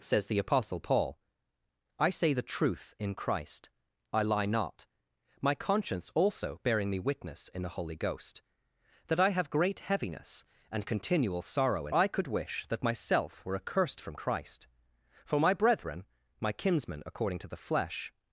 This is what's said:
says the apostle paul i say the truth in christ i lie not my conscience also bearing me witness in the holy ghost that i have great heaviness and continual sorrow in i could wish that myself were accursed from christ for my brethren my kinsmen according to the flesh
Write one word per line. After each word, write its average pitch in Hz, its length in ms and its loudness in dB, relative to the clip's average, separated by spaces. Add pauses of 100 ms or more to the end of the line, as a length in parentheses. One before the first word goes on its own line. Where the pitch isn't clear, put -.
says 110 220 4
the 104 140 2
apostle 107 400 2
paul 98 400 0 (800)
i 156 100 4
say 165 240 2
the 123 140 0
truth - 500 -2
in 101 160 -2
christ - 560 -4 (420)
i 110 120 2
lie 104 240 2
not 107 400 -2 (540)
my 139 120 2
conscience 196 640 -2
also 156 480 0
bearing 107 260 2
me 98 80 0
witness 92 520 -4
in 90 120 -6
the 90 140 -6
holy 82 200 -4
ghost - 460 -4 (680)
that 160 120 2
i 190 100 6
have 180 220 -2
great 180 280 2
heaviness - 640 -2 (280)
and 107 160 -2
continual 107 560 2
sorrow 113 420 2
in 73 100 -2
i 175 160 4
could 190 200 -2
wish 104 400 -4
that - 160 -4
myself 117 640 0
were 95 80 -2
accursed - 440 -2
from 80 160 -8
christ - 540 -4 (580)
for 147 140 2
my 165 140 4
brethren 160 500 2 (380)
my 110 100 2
kinsmen 135 560 0
according 92 320 -2
to - 80 -8
the - 160 -10
flesh - 500 -4 (200)